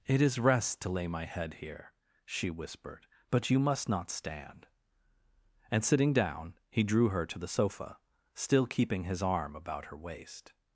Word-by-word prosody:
"It 135 0 +4
is 140 -3 +4
rest 125 -2 +3
to - - -4
lay 90 -1 -3
my 80 -1 -5
head 80 -2 -7
here," - - -13 0.3
she 95 - -3
whispered. 80 -1 -11 0.2
"But 125 0 +1
you 130 - +6
must 140 0 +1
not 90 -7 -2
stand;" 75 -2 -8 1.0
and 110 0 +2
sitting 145 0 +5
down 95 - 0
he 115 - +2
drew 110 +2 +4
her 85 -4 -2
to - - -8
the - - -8
sofa, - - -2 0.3
still 135 -2 +3
keeping 120 -6 -1
his 95 +1 -4
arm 90 -6 -1
about 80 -1 -9
her - - -13
waist. 85 +1 -13
95 Hz, 175 wpm, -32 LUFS, 85-125 Hz, 1.0 s, you